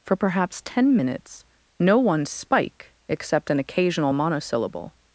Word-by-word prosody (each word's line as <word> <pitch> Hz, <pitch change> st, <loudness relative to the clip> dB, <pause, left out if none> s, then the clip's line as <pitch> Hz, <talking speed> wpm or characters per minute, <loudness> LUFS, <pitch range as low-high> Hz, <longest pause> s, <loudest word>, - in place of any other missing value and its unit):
For 190 Hz, -, +1 dB
perhaps 190 Hz, -2 st, -1 dB
ten 255 Hz, +1 st, +3 dB
minutes 130 Hz, -, -3 dB, 0.3 s
no 195 Hz, +6 st, +6 dB
one 175 Hz, -, +2 dB
spike -, -, -2 dB, 0.2 s
except 155 Hz, -1 st, -2 dB
an 145 Hz, -, +2 dB
occasional 160 Hz, -1 st, 0 dB
monosyllable. 145 Hz, -5 st, -2 dB
170 Hz, 130 wpm, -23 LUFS, 145-195 Hz, 0.3 s, no